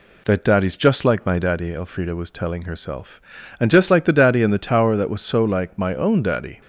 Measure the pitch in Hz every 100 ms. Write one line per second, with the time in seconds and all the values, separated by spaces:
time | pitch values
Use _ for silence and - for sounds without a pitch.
0 | _ - - 101 - 101 95 - 139 131
1 | 127 110 - 90 90 87 85 82 90 -
2 | 87 85 87 - 85 87 87 82 - 65
3 | - - - - - - 117 175 185 180
4 | 165 147 127 123 110 101 - 117 113 107
5 | 98 101 - 120 110 95 90 - 92 71
6 | 196 214 101 65 67 -